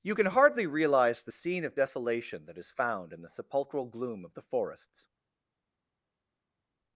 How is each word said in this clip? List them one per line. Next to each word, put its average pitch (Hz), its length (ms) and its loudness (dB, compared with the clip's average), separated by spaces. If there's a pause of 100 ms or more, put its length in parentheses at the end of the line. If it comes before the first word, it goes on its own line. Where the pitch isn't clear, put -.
You 202 120 -2
can 202 140 2
hardly 240 380 6
realize 139 580 4
the - 80 -10
scene 175 360 -4
of 127 100 -8
desolation 117 720 -2
that 82 100 -16
is - 160 -12
found 98 400 -4
in 85 80 -14
the 82 80 -16
sepulchral 139 560 -4
gloom 117 400 -8
of 82 80 -20
the - 80 -14
forests. - 680 -6 (1900)